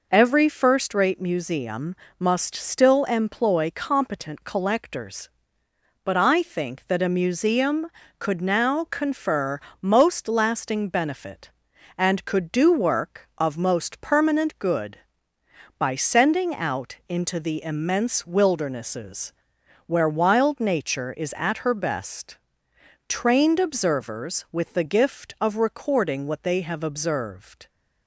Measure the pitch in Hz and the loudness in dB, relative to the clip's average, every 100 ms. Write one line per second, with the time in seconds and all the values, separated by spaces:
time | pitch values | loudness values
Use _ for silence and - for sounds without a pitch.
0 | _ 190 240 294 302 - 254 262 - 208 | _ 4 6 4 2 4 2 2 0 0
1 | 190 185 180 175 170 160 117 110 156 185 | 0 0 -2 -2 -2 -4 -4 -6 -8 -10
2 | - _ 180 180 - - - - 262 269 | -18 _ 0 0 -2 -8 -8 4 6 6
3 | 277 233 220 - 226 170 160 - - 277 | 2 0 -2 0 2 2 0 -4 -2 0
4 | 262 202 - - - 196 185 220 - 135 | 0 -6 -10 -12 -6 -4 -2 -4 -6 -10
5 | 101 - - _ _ _ _ _ _ _ | -10 -14 -16 _ _ _ _ _ _ _
6 | - 185 208 330 339 - 131 131 _ 180 | -2 2 4 4 0 -6 -6 -10 _ 0
7 | 180 180 180 170 214 240 269 302 330 - | 0 0 0 0 0 0 0 -2 -6 -14
8 | - _ - 180 185 208 247 294 330 - | -20 _ -4 -2 0 0 2 0 -4 -4
9 | 285 269 - 151 135 143 - - 190 220 | -4 -4 -2 -2 -2 -6 -12 -8 4 6
10 | 330 - - 226 220 226 - 214 202 180 | 6 2 -4 0 0 -2 -4 -4 -2 -2
11 | 156 135 - - - _ _ _ - - | -4 -6 -12 -16 -20 _ _ _ -20 0
12 | 185 190 - 196 165 240 320 330 175 117 | 0 0 0 -2 0 2 4 4 2 0
13 | 147 - _ _ 160 151 185 175 - - | -4 -12 _ _ -2 0 0 0 -2 -12
14 | - 294 311 302 311 - - 135 104 - | 0 2 4 2 -2 -2 -2 -2 -4 -14
15 | _ _ _ _ _ - - _ 139 135 | _ _ _ _ _ -20 -20 _ -4 -2
16 | - 233 277 349 349 294 160 131 - - | 2 4 4 2 -2 -4 -4 -4 -8 -18
17 | _ 175 175 175 156 156 160 151 165 190 | _ -4 -2 -4 -4 -6 -4 -4 -2 -2
18 | 233 - 175 180 196 165 143 127 - 127 | -2 -4 -2 2 2 2 -4 -6 -8 -10
19 | 104 101 - _ _ _ _ _ - 170 | -10 -12 -12 _ _ _ _ _ -4 0
20 | 160 156 180 226 285 285 220 165 - - | 2 2 4 4 2 0 -2 -2 -2 -6
21 | 127 - 156 - 170 220 254 220 170 95 | -6 -6 -8 -4 -4 -2 -2 -2 -2 -4
22 | - - - - _ _ _ _ - _ | -8 -12 -14 -20 _ _ _ _ -20 _
23 | _ - 240 254 311 330 370 - 180 143 | _ -2 2 4 4 2 0 0 0 0
24 | 117 110 143 - - 170 170 180 156 208 | -4 -10 -6 -8 -6 -6 -2 -4 0 2
25 | 269 - - - 220 208 226 - - 269 | 0 -2 -20 -4 -4 0 -2 -2 0 0
26 | 170 139 143 156 180 180 165 165 156 147 | 0 -4 -4 -4 -2 -2 -4 -6 -6 -4
27 | 160 147 110 92 - - - _ _ _ | -4 -2 -4 -12 -20 -20 -20 _ _ _